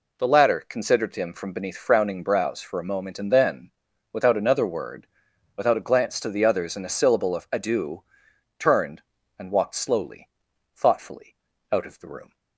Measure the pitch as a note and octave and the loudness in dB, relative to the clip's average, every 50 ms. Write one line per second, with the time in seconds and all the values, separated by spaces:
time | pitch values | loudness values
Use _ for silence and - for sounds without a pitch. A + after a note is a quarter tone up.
0 | _ _ _ _ B2+ B2 C#3 D3 C#3+ A#2 F2+ D#2 - _ - A#2 G#2 - B2+ A2 | _ _ _ _ 0 4 6 6 6 6 4 -2 -4 _ -8 -8 2 2 2 2
1 | A2+ G2 - G#2 F2+ E2+ E2+ - - G2 F2+ F#2 G2 F#2+ F2+ - - - B2 A2 | 2 -4 -4 -6 -6 -6 -8 -8 -10 -8 -6 -6 -8 -8 -8 -10 2 2 4 4
2 | G#2+ G#2 G2 F#2 E2+ - G2+ F#2+ F2 C#2 - - - - - F2+ E2 F#2 G2+ F#2+ | 4 0 -4 -6 -2 0 0 2 0 -2 -4 -8 -14 -8 -8 -8 -4 -4 -6 -6
3 | F#2+ F#2+ F2+ - G2+ G2+ A#2+ C3 C3 F#2+ C#2+ B1+ - - _ _ _ _ _ _ | -6 -8 -10 -8 -2 2 4 4 4 2 -2 -6 -18 -20 _ _ _ _ _ _
4 | _ _ - A2 - B2 A2+ G#2 G#2 A#2 C#3 C#3 A#2+ F#2 E2+ D#2+ C2+ A#1+ C2 B1+ | _ _ -6 0 2 2 2 2 2 2 2 2 2 -2 -2 -6 -8 -8 -12 -16
5 | _ _ _ _ _ _ _ _ _ _ _ - G2+ A#2+ A#2 A2 - - B2 B2+ | _ _ _ _ _ _ _ _ _ _ _ -2 0 2 0 0 2 2 2 2
6 | B2 - - - - A2+ G2 G2+ G#2+ A2 G#2+ F#2+ E2+ E2 - G2+ F#2 F2+ - - | 2 0 -6 -8 -8 -6 0 2 2 2 2 2 -4 -6 -8 -10 -8 -8 -2 2
7 | D3+ C3 A#2 G2+ G#2 F#2 F2 E2+ - _ - A2+ - A2 A#2 G#2+ E2 C#2+ D#2+ G#2 | 4 4 4 2 2 -2 -2 -4 -4 _ -6 -4 -2 -2 -2 -2 -2 -4 -8 -12
8 | _ _ _ _ _ _ _ _ _ _ _ _ - D#3+ C#3 G#2+ E2+ D2 D#2 - | _ _ _ _ _ _ _ _ _ _ _ _ 2 2 2 2 0 -4 -10 -18
9 | _ _ _ _ _ _ _ - G2 F#2 G2 G2 F2 - - - - - B2 G#2+ | _ _ _ _ _ _ _ -16 -10 0 0 0 0 0 -6 -10 -2 -2 -2 -2
10 | F2 A#1+ A1 - - _ _ _ _ _ _ _ _ _ _ _ - B2+ G2+ - | -2 -6 -14 -20 -20 _ _ _ _ _ _ _ _ _ _ _ 2 2 2 2
11 | - - - - - _ _ _ _ _ _ _ _ _ - F#2+ - - - _ | -4 -16 -16 -18 -18 _ _ _ _ _ _ _ _ _ -4 -4 -4 -6 -18 _
12 | - E2 C#2+ - G1+ _ _ _ _ _ _ | -18 -16 -16 -16 -16 _ _ _ _ _ _